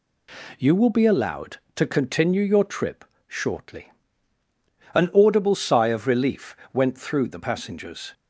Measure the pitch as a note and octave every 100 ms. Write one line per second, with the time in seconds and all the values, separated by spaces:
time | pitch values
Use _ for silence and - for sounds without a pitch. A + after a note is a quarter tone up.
0 | _ _ _ - - - B2+ F3+ A#3+ A3+
1 | A3 F3 G2 D2 D#2 - _ - D#3 D#3+
2 | B2+ - E3 F#3+ G3+ G3+ G3+ - F2+ -
3 | - _ _ - B2+ F2 - E2 - _
4 | _ _ _ _ _ _ _ _ - -
5 | F3 G3+ G#3+ G#3 G3 F#3+ - B2+ A2+ A2+
6 | A2 B2 C3+ - - - - B2 C3 B2+
7 | - D3 A#2+ F2 - A2+ - E2+ F2 D#2+
8 | - -